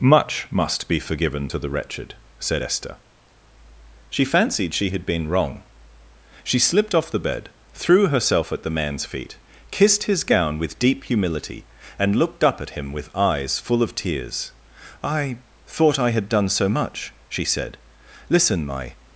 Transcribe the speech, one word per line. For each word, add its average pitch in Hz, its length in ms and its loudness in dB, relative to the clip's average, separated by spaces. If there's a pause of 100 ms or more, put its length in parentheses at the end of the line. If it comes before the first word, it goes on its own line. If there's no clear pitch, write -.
"Much - 460 6
must - 380 -2
be 80 120 2
forgiven 71 480 -2
to 71 120 -4
the 71 100 -4
wretched," 71 480 -6 (240)
said 73 240 -2
Esther. - 360 -8 (1120)
She 139 140 0
fancied 135 500 0
she 98 160 0
had 92 160 -4
been 82 200 -2
wrong; 80 360 -2 (800)
she - 160 -2
slipped 208 340 0
off 165 180 2
the 107 80 -2
bed, 67 300 -4 (240)
threw 185 360 4
herself 107 440 0
at 76 100 -6
the 82 60 -4
man's 76 380 -4
feet, - 320 -10 (320)
kissed 208 320 2
his 196 200 -2
gown 78 360 2
with 80 200 -4
deep 131 260 2
humility, 82 640 -2 (300)
and 101 180 2
looked 156 300 2
up 135 160 2
at - 160 -8
him 69 160 -6
with 73 220 -6
eyes 80 440 0
full 120 220 0
of 101 140 0
tears. 65 580 -6 (500)
"I 139 360 -4 (260)
thought 156 340 4
I 123 120 2
had 107 180 0
done 101 220 2
so 98 180 2
much!" - 460 -4 (160)
she - 140 -4
said. - 340 -4 (500)
"Listen, 98 380 2
my 65 300 -8 (180)